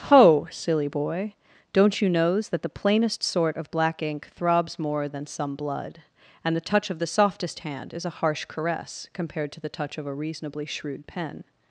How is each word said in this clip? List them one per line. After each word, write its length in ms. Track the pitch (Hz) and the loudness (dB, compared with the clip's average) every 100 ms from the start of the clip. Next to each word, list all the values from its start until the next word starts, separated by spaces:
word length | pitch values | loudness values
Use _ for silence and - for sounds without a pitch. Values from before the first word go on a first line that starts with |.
Ho! 420 | - 285 196 151 165 | 8 10 10 8 0
Silly 380 | - - 156 147 | -8 -2 0 0
boy! 480 | 147 151 170 214 _ _ _ _ | -2 -2 -4 -6 _ _ _ _
Don't 280 | 190 208 - | 4 4 4
you 80 | 190 | 2
knows 400 | 175 165 196 214 | 4 2 2 -2
that 140 | 160 | -4
the 60 | 160 | -4
plainest 540 | - 202 214 226 - | -2 2 2 2 -2
sort 320 | - 180 165 | -2 0 0
of 160 | 151 151 | -2 -6
black 300 | 160 160 - | 0 0 0
ink 280 | 151 147 - | -6 -6 -10
throbs 420 | - 175 170 165 - | -2 2 2 2 -4
more 300 | 151 147 147 | -2 -2 -4
than 180 | 143 | -6
some 300 | 147 - 143 | -10 -6 -6
blood 460 | 139 147 139 139 156 _ _ - _ | -4 -6 -6 -8 -14 _ _ -20 _
and 120 | 165 | -2
the 60 | 165 | -2
touch 280 | - 208 - | 2 0 0
of 100 | 160 | -6
the 80 | 170 | -2
softest 520 | - 202 - 170 - | 2 2 2 -8 -8
hand 340 | 156 135 - | -10 -8 -10
is 120 | 170 | -8
a 40 | 170 | -8
harsh 360 | - 160 151 | -2 -2 -2
caress 640 | - - 160 165 - - - | -8 -6 -4 -4 -8 -14 -12
compared 380 | - 165 160 147 | -8 -6 -4 -6
to 80 | - | -6
the 100 | 151 | -10
touch 280 | - 147 - | -6 -8 -6
of 100 | 143 | -8
a 60 | |
reasonably 520 | 139 156 156 147 151 | -6 -6 -6 -8 -6
shrewd 420 | 147 - 147 139 - | -8 -8 -8 -8 -10
pen? 360 | 185 156 160 - _ _ | -8 -8 -8 -16 _ _